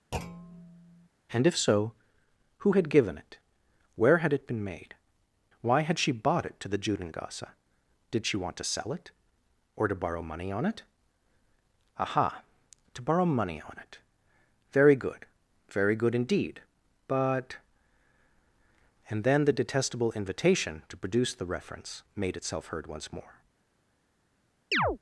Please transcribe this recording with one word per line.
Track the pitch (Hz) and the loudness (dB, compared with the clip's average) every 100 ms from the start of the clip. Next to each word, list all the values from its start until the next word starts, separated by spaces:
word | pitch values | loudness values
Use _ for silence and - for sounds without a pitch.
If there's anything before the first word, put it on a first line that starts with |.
| _ 170 175 - - - - - - - _ _ _ | _ -8 -6 -14 -18 -20 -20 -20 -20 -20 _ _ _
and, | 113 151 | 2 2
if | - | 4
so, | - 104 110 - _ _ _ _ _ _ | 4 4 2 -8 _ _ _ _ _ _
who | 208 | 2
had | 196 151 | 2 4
given | 143 104 73 | 4 4 -6
it? | - - _ _ _ _ _ - | -16 -20 _ _ _ _ _ 2
Where | 120 170 | 4 4
had | 160 | 2
it | 139 - | -2 -2
been | 120 | -6
made? | 101 82 - - _ _ _ _ _ _ | -6 -8 -16 -20 _ _ _ _ _ _
Why | 117 135 | 2 2
had | 156 170 | 2 0
she | - | 0
bought | 117 139 165 - | 2 2 0 -2
it | - | -10
to | 98 | -4
the | 101 | -2
Judengasse? | 110 98 85 - - - - _ _ _ _ _ _ | -2 -2 -4 -8 -10 -12 -14 _ _ _ _ _ _
Did | 117 - | -4 -2
she | 104 | -4
want | 90 - | -4 -6
to | |
sell | - - 107 | -6 -6 -6
it? | 170 - _ _ _ _ _ _ - | -8 -10 _ _ _ _ _ _ 0
or | 107 | 0
to | 92 | 2
borrow | 90 85 | -2 -2
money | 82 80 92 | -6 -8 -4
on | 98 180 | -2 -2
it? | 226 - _ _ _ _ _ _ _ _ _ _ - | -4 -16 _ _ _ _ _ _ _ _ _ _ -8
Aha! | - 151 113 - _ _ _ - _ - | -2 0 0 -4 _ _ _ -20 _ -8
To | |
borrow | 123 170 | -2 2
money | 180 131 95 76 - | 2 2 -2 -6 -12
on | - | -18
it. | - - _ _ _ _ _ _ _ | -20 -20 _ _ _ _ _ _ _
Very | 139 147 135 | 8 8 8
good, | 95 - - _ _ _ _ | 2 -8 -20 _ _ _ _
very | 104 101 110 | 0 2 4
good | 117 | 2
indeed; | 120 123 196 90 - - _ _ _ - | 2 2 0 0 -8 -20 _ _ _ -4
but | 135 131 131 127 - _ _ _ _ _ _ _ _ _ _ _ _ _ _ - | 0 0 -2 -6 -16 _ _ _ _ _ _ _ _ _ _ _ _ _ _ -6
and | 107 | 0
then | 117 143 147 | 4 4 4
the | |
detestable | 127 120 135 - 120 117 | 2 0 -2 -2 -2 -2
invitation | 110 95 90 170 190 - 78 - | -2 -6 0 2 2 -2 -8 -16
to | - | -10
produce | 95 113 123 | -2 0 0
the | - 87 | -4 -6
reference | 82 - 82 - - _ | -6 -8 -14 -14 -18 _
made | - 95 87 | -6 -4 -4
itself | - 82 - | -8 -8 -8
heard | 82 78 | -10 -10
once | 78 - | -12 -12
more. | 90 - - _ _ _ _ _ _ _ _ _ _ _ _ _ - 659 311 | -14 -14 -20 _ _ _ _ _ _ _ _ _ _ _ _ _ 0 0 0